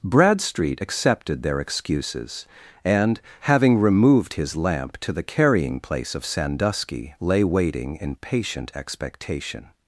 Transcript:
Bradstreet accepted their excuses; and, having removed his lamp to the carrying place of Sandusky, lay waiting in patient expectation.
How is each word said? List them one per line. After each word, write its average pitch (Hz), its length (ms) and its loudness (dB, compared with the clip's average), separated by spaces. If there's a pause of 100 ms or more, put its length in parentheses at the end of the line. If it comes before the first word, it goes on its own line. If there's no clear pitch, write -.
Bradstreet 127 760 2
accepted 90 600 -2
their 71 160 -2
excuses; - 880 -6 (380)
and, 104 360 2 (200)
having 127 380 4
removed 107 560 6
his 73 200 -4
lamp 80 440 -4
to - 140 -6
the 82 100 -4
carrying 85 580 0
place - 340 -6
of 67 100 -8
Sandusky, 73 960 -4
lay 92 240 2
waiting 80 540 0
in 69 200 -6
patient 98 580 -6
expectation. - 920 -10 (180)